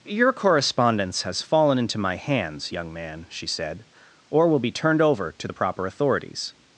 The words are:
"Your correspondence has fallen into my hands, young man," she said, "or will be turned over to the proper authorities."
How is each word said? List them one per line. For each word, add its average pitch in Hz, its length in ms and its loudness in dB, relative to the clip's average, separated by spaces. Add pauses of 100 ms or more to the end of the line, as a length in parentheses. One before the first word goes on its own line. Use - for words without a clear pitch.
"Your 240 300 2
correspondence 120 880 2
has 92 200 -6
fallen 151 360 4
into 120 200 -2
my 95 180 0
hands, 87 580 -4
young 85 220 -8
man," 82 360 -12
she - 180 -12
said, 82 380 -8 (440)
"or 156 180 4
will 156 120 4
be 117 120 0
turned 156 300 2
over 101 320 2
to - 140 -12
the 95 100 -8
proper 92 340 -4
authorities." - 680 -2 (240)